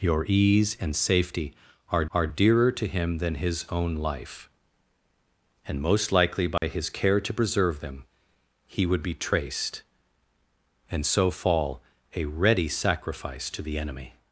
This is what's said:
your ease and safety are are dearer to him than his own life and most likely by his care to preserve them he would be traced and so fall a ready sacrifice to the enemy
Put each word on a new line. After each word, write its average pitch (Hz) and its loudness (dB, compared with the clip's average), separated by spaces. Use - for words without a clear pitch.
your 80 2
ease 101 4
and 78 -2
safety 90 0
are 82 2
are 85 2
dearer 113 4
to 110 -4
him 85 -2
than 82 -2
his 85 -4
own 87 0
life 76 -6
and 71 -4
most 92 2
likely 90 2
by 80 -2
his 80 -4
care 98 2
to 98 -4
preserve 95 0
them 67 -10
he 95 -2
would 85 2
be 85 -4
traced - -4
and 78 -4
so 92 2
fall 78 0
a 85 -2
ready 85 2
sacrifice - -4
to - -10
the 76 -6
enemy 69 -8